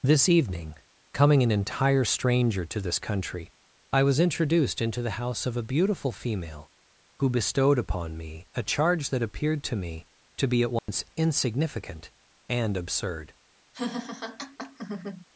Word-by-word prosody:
This 145 Hz, +3 st, +6 dB
evening, 95 Hz, -, +2 dB, 0.4 s
coming 145 Hz, -1 st, +6 dB
an 120 Hz, -, +3 dB
entire 130 Hz, +6 st, +2 dB
stranger 120 Hz, -5 st, +2 dB
to 85 Hz, +6 st, -5 dB
this 90 Hz, -4 st, 0 dB
country, 90 Hz, -5 st, -5 dB, 0.4 s
I 135 Hz, -, +6 dB
was 140 Hz, +1 st, +4 dB
introduced 165 Hz, -5 st, +2 dB
into 115 Hz, +1 st, -2 dB
the 120 Hz, 0 st, -4 dB
house 120 Hz, -1 st, -3 dB
of 125 Hz, -2 st, -3 dB
a 120 Hz, -, -1 dB
beautiful 145 Hz, -, 0 dB
female, 85 Hz, -9 st, -7 dB, 0.5 s
who 135 Hz, -, +3 dB
bestowed 135 Hz, +4 st, +3 dB
upon 85 Hz, -8 st, -4 dB
me 80 Hz, +2 st, -12 dB
a 120 Hz, -, -2 dB
charge 150 Hz, +6 st, +1 dB
that 130 Hz, -2 st, 0 dB
appeared 150 Hz, +7 st, -2 dB
to 125 Hz, -, -2 dB
me 85 Hz, -5 st, -7 dB, 0.3 s
to 135 Hz, -, +1 dB
be 120 Hz, -1 st, +3 dB
at 120 Hz, 0 st, -2 dB
once 115 Hz, -4 st, -2 dB
insignificant 145 Hz, -, -1 dB, 0.4 s
and 115 Hz, -5 st, -1 dB
absurd. 85 Hz, -3 st, -4 dB
120 Hz, 140 wpm, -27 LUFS, 95-140 Hz, 0.5 s, This